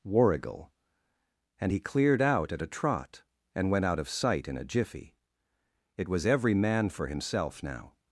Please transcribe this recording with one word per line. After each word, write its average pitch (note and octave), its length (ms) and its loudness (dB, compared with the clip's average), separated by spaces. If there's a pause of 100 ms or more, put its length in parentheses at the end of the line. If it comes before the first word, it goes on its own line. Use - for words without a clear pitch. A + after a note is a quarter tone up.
Warrigal F#2+ 680 2 (880)
and F#2 120 -2
he G2 100 0
cleared C#3 420 2
out A2 320 2
at D#2+ 80 -6
a D#2+ 60 -4
trot, - 540 -4 (320)
and F#2+ 160 0
went G2 140 2
out F2 160 0
of D2 80 -6
sight F2 400 -2
in C2+ 80 -6
a C2 80 -8
jiffy. - 500 -4 (840)
It F#2 100 -4
was F2 180 -2
every A#2 280 4
man G#2+ 340 2
for D#2+ 200 -4
himself D2 580 -4
now. B1+ 300 -10 (180)